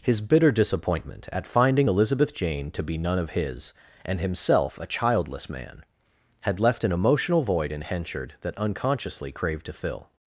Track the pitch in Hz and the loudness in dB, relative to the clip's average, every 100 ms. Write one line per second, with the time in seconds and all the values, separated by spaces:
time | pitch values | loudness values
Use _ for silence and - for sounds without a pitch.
0 | - 110 107 156 160 110 104 92 - 80 | 2 0 4 6 6 4 2 0 0 -2
1 | - 50 - 92 - 120 131 135 139 95 | -4 -14 -8 -8 0 4 4 4 4 4
2 | 107 135 147 - 87 73 73 - 80 80 | 4 2 0 0 -2 -2 -6 -6 -4 -2
3 | 85 92 82 90 71 65 - - _ _ | 0 0 -2 -2 -4 -6 -10 -12 _ _
4 | - 85 95 92 - 123 69 - - - | -6 -4 -2 0 4 4 2 -6 -8 -2
5 | 117 110 73 69 - 65 62 - - _ | 0 0 0 -6 -8 -10 -10 -16 -20 _
6 | _ _ _ _ - 92 113 - 104 87 | _ _ _ _ -4 2 2 2 0 2
7 | 104 143 - 170 113 87 76 73 78 90 | 4 2 2 0 2 0 -2 -6 -4 -6
8 | 80 73 67 - 87 92 107 - 131 139 | -4 -8 -10 -8 -8 -2 -4 -2 -2 -2
9 | - - 69 - 85 80 - - 85 - | -4 -8 -10 -4 -4 -4 -8 -6 -6 -6
10 | - _ | -12 _